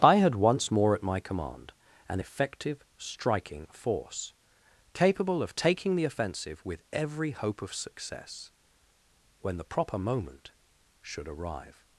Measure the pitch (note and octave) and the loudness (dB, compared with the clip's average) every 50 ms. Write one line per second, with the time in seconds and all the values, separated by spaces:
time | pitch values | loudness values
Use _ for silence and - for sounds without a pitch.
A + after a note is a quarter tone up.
0 | - D3 F#3 G#3 G3 F3 A#2+ G2+ G2 A2+ B2+ C#3+ - - A2 G#2+ G#2 G#2 G#2 G#2 | 10 10 8 8 6 4 4 6 4 4 4 4 0 2 4 4 6 4 4 2
1 | G2 F#2+ F#2 F#2 - - F#2+ F2+ D#2 B1+ B1 B1+ C2+ - _ _ _ _ _ _ | 0 -2 -2 -2 -4 -4 -6 -6 -6 -6 -10 -12 -18 -20 _ _ _ _ _ _
2 | _ - F2+ F#2+ F#2+ - - - C#3 C#3 - _ - C#3+ D3 - _ _ _ _ | _ -6 -6 -6 -6 -8 -2 -2 -2 -2 -2 _ -6 -6 -6 -6 _ _ _ _
3 | - - - - - B2 A2 G2 - - - D2+ D#2 - - - - B2 G#2 D2+ | -14 -14 -12 -2 0 2 2 2 0 -6 -12 -12 -12 -14 -18 -6 -2 0 0 0
4 | A#1 - - - - - _ _ _ _ _ _ _ _ _ _ _ _ _ - | -2 -8 -10 -12 -12 -12 _ _ _ _ _ _ _ _ _ _ _ _ _ 4
5 | E3+ F#3+ F#3+ - G3 F#3+ F3+ E3 A2+ - - - - E3 F3+ - - G3 F#3 F3 | 4 4 4 2 0 -2 0 -2 -2 -4 -4 2 2 2 2 2 0 0 0 2
6 | D#3+ C#3+ - - A2+ F#2+ E2+ - - D#2+ D#2 - _ F#2 E2+ - _ _ - D3+ | 0 -2 -2 -2 -4 -2 -4 -8 -8 -10 -10 -8 _ -8 -8 -8 _ _ -4 -4
7 | D#3 D3 D3+ D3+ D#3+ D3+ A#2 - - G#2+ G#2+ - G2+ - - - - - _ - | -4 -4 -4 -4 -4 -6 -4 -2 -4 -4 -4 -4 -8 -10 -8 -10 -10 -10 _ -14
8 | - - - - - - - - - - _ _ _ _ _ _ _ _ _ _ | -12 -12 -12 -12 -14 -16 -16 -16 -18 -20 _ _ _ _ _ _ _ _ _ _
9 | _ _ _ _ _ _ _ _ - G2 F2+ E2+ D#2+ _ - - E3 - - G2 | _ _ _ _ _ _ _ _ -4 -4 -4 -4 -8 _ -2 -2 -2 -2 -4 -4
10 | F#2 A2+ B2+ B2+ F2+ C#2 C2 - _ - _ _ _ _ _ _ _ _ _ _ | -2 -2 -2 -2 -4 -6 -12 -18 _ -20 _ _ _ _ _ _ _ _ _ _
11 | - - - - D2 D#2 D2 D2+ F2 E2+ D#2 C2+ C2 - - - _ _ _ | -16 -12 -12 -10 -10 -10 -10 -8 -6 -6 -6 -8 -10 -16 -20 -20 _ _ _